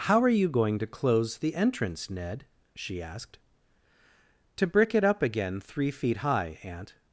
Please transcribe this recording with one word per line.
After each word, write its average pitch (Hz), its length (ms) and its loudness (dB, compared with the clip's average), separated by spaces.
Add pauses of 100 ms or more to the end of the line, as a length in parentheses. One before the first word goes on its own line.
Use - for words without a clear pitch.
"How 208 180 4
are 240 140 4
you 190 120 4
going 110 300 2
to 110 80 -2
close 113 500 0
the 160 160 -4
entrance, 196 560 -2
Ned?" 92 360 -8 (300)
she 90 280 -8
asked. 82 340 -14 (1160)
"to 196 100 2
brick 214 300 2
it 208 80 4
up 202 180 2
again 101 400 -2
three 139 300 -4
feet 117 340 -2
high, 98 400 -2
aunt. 87 320 -12 (180)